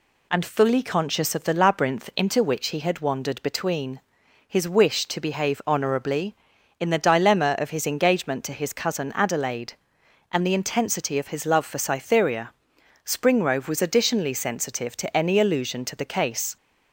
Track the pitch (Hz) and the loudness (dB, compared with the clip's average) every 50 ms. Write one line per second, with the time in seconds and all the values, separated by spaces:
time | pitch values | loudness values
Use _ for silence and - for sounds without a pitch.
0 | _ _ _ _ _ _ - 175 170 - - - 214 226 240 262 254 - - 175 | _ _ _ _ _ _ 0 0 0 -2 4 4 4 6 4 0 0 0 0 0
1 | 160 147 - - 156 - - 156 - - 165 170 185 196 196 - 143 131 135 113 | 0 0 -2 -2 -2 -2 -2 -2 -2 -2 2 4 4 4 4 4 -2 -2 -2 -4
2 | - - _ - 190 196 - 247 220 151 127 - - - - 156 143 175 175 170 | -8 -8 _ -2 -2 2 2 2 2 2 0 0 -2 -6 -6 -4 -2 -4 -4 0
3 | 156 143 135 131 131 143 131 - - 143 - - - 185 175 151 135 131 131 131 | -2 -2 -2 -2 -4 -4 -6 -4 -6 -6 -6 -2 -2 -2 -2 -2 -4 -6 -10 -12
4 | _ _ _ _ _ _ _ _ _ _ - 190 165 170 175 220 208 156 - - | _ _ _ _ _ _ _ _ _ _ -2 -2 -2 2 4 4 4 4 4 -2
5 | - - - 151 147 156 143 143 151 143 143 - - - 151 143 139 135 135 131 | -6 -6 -6 -6 -6 -6 -4 -2 0 0 0 -2 0 0 0 2 2 0 0 0
6 | 131 143 139 147 180 208 - _ _ _ _ _ _ _ _ _ 170 170 165 156 | 0 0 -2 -2 -2 -4 -8 _ _ _ _ _ _ _ _ _ -2 0 0 2
7 | - 175 165 170 185 202 214 185 147 143 139 - 147 147 160 160 - 156 143 143 | 4 4 4 6 6 6 4 4 4 2 0 0 -4 -4 -4 -4 -2 -2 -2 2
8 | 175 180 185 180 - - 135 127 - - 139 - 151 - - - - 170 - - | 2 2 2 2 0 -4 -6 -6 -6 -10 -6 -6 -6 -6 -6 -4 -4 -4 -2 -2
9 | 139 139 - - 202 185 175 151 139 127 123 117 120 - - _ _ _ _ _ | -6 -4 0 -2 0 0 0 -2 -2 -2 -4 -6 -8 -12 -16 _ _ _ _ _
10 | _ _ _ _ _ _ - 175 180 185 190 190 190 - - 233 233 - - 190 | _ _ _ _ _ _ -2 0 2 2 0 0 0 0 0 0 0 0 -4 -6
11 | - - 147 139 139 - - 147 - 156 160 160 147 - - 143 - - 139 135 | -4 -4 -4 -4 -4 -4 -8 -6 0 2 2 2 2 -2 -6 -6 -2 -2 -4 -4
12 | - - 226 226 202 147 117 113 117 - _ _ _ _ _ _ _ _ _ _ | 0 2 4 4 4 2 0 -4 -8 -12 _ _ _ _ _ _ _ _ _ _
13 | _ - - - - 254 262 233 180 143 131 135 135 - 156 - - 165 - 233 | _ -6 -6 2 2 4 4 4 2 2 2 0 0 -4 -2 -2 0 2 2 2
14 | 226 - 240 214 170 139 131 - - 127 117 - - - - - 123 120 - - | 2 4 0 0 0 -2 -4 -4 -4 -6 -4 -4 -6 -6 -6 -6 -8 -6 -6 -8
15 | - - - 156 160 175 190 208 214 202 170 135 123 - - 123 127 - - - | -8 -2 0 0 2 4 4 4 4 4 2 0 -2 -4 -6 -6 -8 -8 -6 -8
16 | 143 - - 190 165 123 113 - - - - _ _ _ _ _ _ _ | -8 -6 -2 -2 -2 -2 -2 -4 -6 -6 -8 _ _ _ _ _ _ _